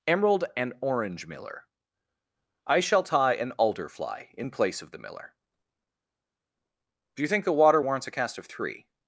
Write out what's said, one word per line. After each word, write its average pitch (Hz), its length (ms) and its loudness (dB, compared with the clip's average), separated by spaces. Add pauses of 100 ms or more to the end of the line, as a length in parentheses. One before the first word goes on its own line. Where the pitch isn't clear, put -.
Emerald 196 380 4 (120)
and 123 240 -2
Orange 110 460 -4
Miller, - 380 -14 (1000)
I 151 140 4
shall 185 240 2
tie 135 320 4
an 123 220 -4
Alder 101 320 0
fly - 480 -10
in 127 120 -6
place 104 320 0
of 76 100 -18
the 67 60 -16
Miller. 50 360 -16 (1800)
Do 139 80 -6
you 147 60 -2
think 202 160 0
the 180 80 0
water 156 280 6
warrants 135 280 -2
a - 40 -8
cast 123 280 -6
of 92 80 -14
three? - 400 -8 (220)